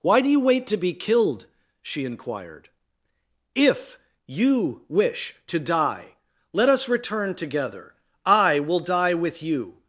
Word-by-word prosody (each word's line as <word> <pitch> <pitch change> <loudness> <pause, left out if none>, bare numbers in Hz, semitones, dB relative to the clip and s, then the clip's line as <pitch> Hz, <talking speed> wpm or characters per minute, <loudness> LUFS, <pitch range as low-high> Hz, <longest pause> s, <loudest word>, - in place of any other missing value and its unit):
Why 255 - +5
do 270 - 0
you 290 0 +5
wait 255 -1 +2
to 215 - +3
be 180 -2 -2
killed?" 230 +5 0 0.4
she 145 -4 -4
inquired." 100 -9 -10 0.9
If - - +2 0.3
you 260 +1 0
wish 480 +2 -1
to - - -1
die, - - -2 0.4
let 250 - +3
us 270 -1 +4
return 215 -5 -2
together; 145 -7 -6 0.3
I 145 - +5
will 170 +5 -1
die 180 +1 +1
with 170 -1 -4
you." 340 - -5
215 Hz, 140 wpm, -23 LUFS, 165-270 Hz, 0.9 s, Why